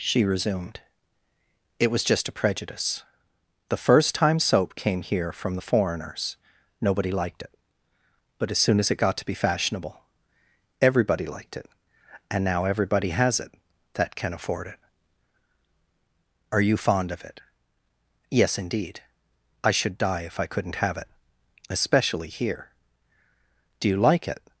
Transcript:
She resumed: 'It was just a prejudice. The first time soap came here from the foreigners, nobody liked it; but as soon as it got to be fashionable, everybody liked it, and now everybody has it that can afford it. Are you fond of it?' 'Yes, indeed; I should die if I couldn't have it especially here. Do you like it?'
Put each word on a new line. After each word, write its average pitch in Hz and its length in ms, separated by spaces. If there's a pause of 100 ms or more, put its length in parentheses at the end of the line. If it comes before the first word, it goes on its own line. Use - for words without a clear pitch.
She 123 200
resumed: 95 560 (960)
'It 117 140
was 117 160
just - 200
a 104 40
prejudice. - 720 (680)
The - 80
first - 380
time 160 240
soap 95 340
came 92 300
here 85 280
from 90 260
the 90 120
foreigners, 87 720 (420)
nobody 95 320
liked 90 320
it; - 100 (880)
but 107 140
as - 80
soon 104 180
as 104 140
it 101 120
got 95 140
to - 80
be 98 80
fashionable, - 680 (760)
everybody 113 460
liked - 300
it, - 120 (600)
and 98 140
now 92 200
everybody 98 460
has 123 300
it - 120 (420)
that - 200
can 90 200
afford 90 340
it. - 100 (1700)
Are 104 100
you 107 160
fond 95 340
of - 140
it?' - 160 (880)
'Yes, 113 280
indeed; 90 420 (640)
I 110 60
should 95 260
die 95 240
if 85 180
I 87 60
couldn't 92 400
have 90 140
it - 100 (640)
especially 92 580
here. 92 460 (1040)
Do 110 80
you 98 80
like 139 320
it?' - 180 (140)